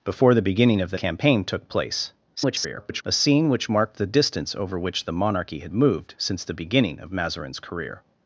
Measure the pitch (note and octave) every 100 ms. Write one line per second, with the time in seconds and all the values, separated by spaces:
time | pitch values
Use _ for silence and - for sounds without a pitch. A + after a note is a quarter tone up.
0 | - - B2+ A#2+ G2 F#2+ A#2+ G#2 F#2 F#2
1 | F#2 E2 C#3+ A#2 F#2 F#2+ _ G#2 C2+ -
2 | - _ _ - C#3 - - - - -
3 | - - - C#3+ D#3+ A#2+ - G#2+ A2 -
4 | G2 B2+ C#3+ F2+ C#2+ - F#2+ F#2 F2+ -
5 | - E2+ G#2 F#2+ F2 D2 D#2 G2 C#3 E2
6 | F2 - - F#2+ - D#2+ E2+ B2+ G2+ C#2+
7 | D#2+ F#2 E2+ E2 C#2+ - - F2 C2 G1+
8 | _ _